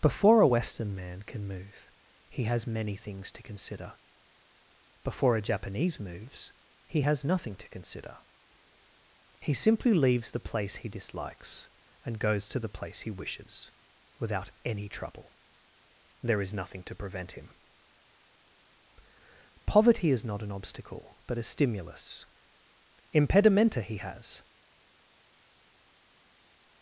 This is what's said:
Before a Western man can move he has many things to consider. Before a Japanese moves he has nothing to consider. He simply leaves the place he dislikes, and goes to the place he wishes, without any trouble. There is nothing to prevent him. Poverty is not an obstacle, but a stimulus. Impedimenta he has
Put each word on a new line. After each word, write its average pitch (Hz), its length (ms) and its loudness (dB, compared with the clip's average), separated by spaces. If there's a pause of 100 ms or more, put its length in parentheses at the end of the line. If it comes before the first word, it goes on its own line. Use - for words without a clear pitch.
Before 214 400 8
a 170 60 10
Western 117 500 2
man 90 280 -8
can 104 220 -8
move 98 460 -10 (380)
he 123 160 -4
has 117 220 0
many 110 280 -2
things 98 380 -8
to - 100 -14
consider. 98 520 -6 (1080)
Before 123 320 2
a 110 60 2
Japanese 104 580 -2
moves 98 540 -10 (340)
he 151 140 0
has 143 240 2
nothing 143 320 -2
to - 120 -16
consider. - 500 -10 (1200)
He 147 120 0
simply 226 400 4
leaves 127 360 4
the - 160 -4
place 107 300 -4
he - 120 -8
dislikes, - 800 -8 (380)
and 113 140 -4
goes 107 280 0
to 123 120 -4
the 113 80 -6
place - 340 -4
he 113 80 -6
wishes, - 600 -8 (480)
without 101 320 -4 (140)
any 104 240 -4
trouble. - 480 -10 (840)
There 110 200 2
is 95 120 -2
nothing 95 300 -6
to - 120 -12
prevent 92 380 -8
him. - 220 -16 (2000)
Poverty 214 440 6
is 117 140 2
not 107 180 -4
an 101 100 -6
obstacle, - 760 -10
but 117 120 -2
a 113 40 -4
stimulus. - 840 -2 (840)
Impedimenta 196 680 6
he 107 160 -6
has - 460 -10 (2500)